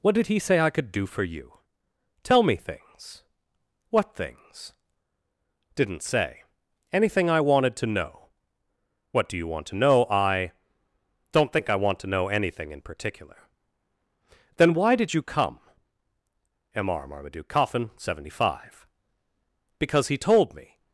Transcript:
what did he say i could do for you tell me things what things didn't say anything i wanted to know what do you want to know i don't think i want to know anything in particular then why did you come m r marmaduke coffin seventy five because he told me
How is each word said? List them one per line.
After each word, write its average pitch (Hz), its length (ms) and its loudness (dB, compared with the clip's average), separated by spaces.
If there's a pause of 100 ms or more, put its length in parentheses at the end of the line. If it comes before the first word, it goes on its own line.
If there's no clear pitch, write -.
what 202 120 4
did 226 120 2
he 208 120 0
say 180 200 2
i 160 120 2
could 123 200 -4
do 98 140 -2
for 98 180 -4
you 80 360 -8 (640)
tell 247 180 6
me 151 140 4
things - 680 -16 (680)
what 214 240 0
things - 580 -12 (1000)
didn't 98 260 -2
say 87 400 -4 (500)
anything 190 380 0
i 160 100 2
wanted 139 380 2
to - 80 -4
know 98 440 -6 (840)
what 113 180 0
do - 80 -8
you 85 100 -6
want 80 220 -8
to - 80 -12
know 127 340 4
i 95 420 0 (840)
don't 151 180 4
think 110 160 -2
i 107 80 0
want 98 240 0
to 98 80 -10
know 95 220 0
anything 90 420 -4
in 71 80 -14
particular - 720 -14 (1040)
then 170 160 6
why 208 240 4
did 214 180 -2
you 160 80 0
come - 380 -2 (1120)
m 98 140 -4
r 78 180 -4
marmaduke 71 440 -14
coffin 123 480 -2
seventy 80 560 -4
five - 320 -20 (920)
because 147 280 0
he 143 80 -2
told 196 400 2
me - 240 -20 (140)